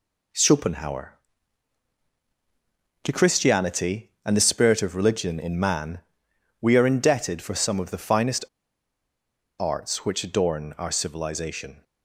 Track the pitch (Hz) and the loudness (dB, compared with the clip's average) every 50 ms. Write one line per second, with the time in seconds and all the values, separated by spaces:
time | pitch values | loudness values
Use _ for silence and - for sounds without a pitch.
0 | _ _ _ _ _ _ _ - - - 156 143 - 95 78 73 78 73 69 65 | _ _ _ _ _ _ _ 0 4 4 4 4 4 -4 -4 -4 -8 -8 -8 -8
1 | - - _ _ _ _ _ _ _ _ _ _ _ _ _ _ _ _ _ _ | -10 -14 _ _ _ _ _ _ _ _ _ _ _ _ _ _ _ _ _ _
2 | _ _ _ _ _ _ _ _ _ _ _ _ _ _ _ _ _ _ _ _ | _ _ _ _ _ _ _ _ _ _ _ _ _ _ _ _ _ _ _ _
3 | _ - 131 - 185 180 - - - 135 113 95 92 90 - - 90 87 95 110 | _ -4 2 4 4 4 4 4 4 4 4 4 2 -2 -2 -2 -2 -2 -4 -4
4 | - _ _ _ _ 110 104 104 - - - - 120 113 110 - 107 90 82 92 | -8 _ _ _ _ 0 2 2 2 2 2 4 4 4 4 4 0 -4 -2 2
5 | 98 110 113 - - 90 82 80 82 85 85 87 95 98 90 76 76 80 87 90 | 2 2 2 2 -4 -6 -6 -4 -6 -4 -2 0 0 0 -2 -2 -6 -10 -12 -12
6 | _ _ _ _ _ _ _ _ _ _ _ _ - 117 120 123 123 131 131 127 | _ _ _ _ _ _ _ _ _ _ _ _ 2 4 6 6 6 4 2 4
7 | 123 151 143 123 - - 87 82 - - 98 - - - 101 95 92 85 - 95 | 4 4 2 4 0 -6 -6 -8 -6 -8 -4 -4 -2 -2 -2 -2 -4 -4 -8 -10
8 | - - 110 107 117 131 127 - - _ _ _ _ _ _ _ _ _ _ _ | 0 2 2 2 2 0 -4 -6 -8 _ _ _ _ _ _ _ _ _ _ _
9 | _ _ _ _ _ _ _ _ _ _ _ - 95 82 71 - - - - - | _ _ _ _ _ _ _ _ _ _ _ -4 -2 -2 -2 -4 -6 -8 -8 -4
10 | - - 92 - - 92 - 104 92 85 80 76 76 76 73 - 85 85 78 - | -4 -4 -4 -4 -8 -2 0 0 0 0 0 -4 -8 -10 -10 -8 -8 -4 -4 -4
11 | - 80 71 80 80 78 78 80 82 80 78 - - 67 67 73 _ _ _ _ | -6 -6 -6 -6 -6 -6 -6 -6 -8 -8 -8 -10 -14 -14 -18 -20 _ _ _ _